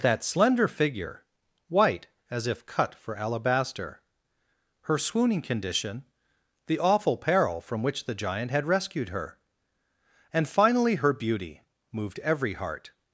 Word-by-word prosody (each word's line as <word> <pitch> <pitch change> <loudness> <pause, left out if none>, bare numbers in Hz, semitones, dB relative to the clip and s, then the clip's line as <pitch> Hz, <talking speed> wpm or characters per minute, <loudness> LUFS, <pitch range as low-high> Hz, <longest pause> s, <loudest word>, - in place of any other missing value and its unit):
That 115 -4 +3
slender 220 +5 +4
figure, 145 - -3 0.4
white - - +3 0.2
as 120 0 -3
if 120 - -4
cut - - -1
for 110 - -9
alabaster, 125 +4 -2 0.8
her 155 -1 +1
swooning 205 +5 +2
condition, 110 +2 -3 0.6
the 160 0 0
awful 205 +5 +3
peril 160 - +2
from 115 +4 -6
which 140 - -2
the 120 - -5
giant 105 +4 -4
had 145 +2 0
rescued 190 -6 0
her, - - -7 0.9
and 160 -2 +1
finally 230 - +5
her 145 -4 +3
beauty, 110 - -4 0.3
moved 105 -4 -7
every 135 -10 0
heart. - - -8
135 Hz, 135 wpm, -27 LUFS, 110-175 Hz, 0.9 s, finally